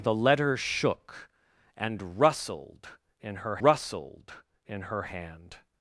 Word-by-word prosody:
The 110 -2 +2
letter 140 +4 +4
shook - - -2 0.5
and 100 -4 -7
rustled 155 +1 +1 0.3
in 105 -2 -11
her 105 +1 -6
rustled 150 +1 +1 0.3
in 100 -2 -10
her 100 0 -5
hand. 85 -2 -13
105 Hz, 115 wpm, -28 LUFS, 95-130 Hz, 0.5 s, letter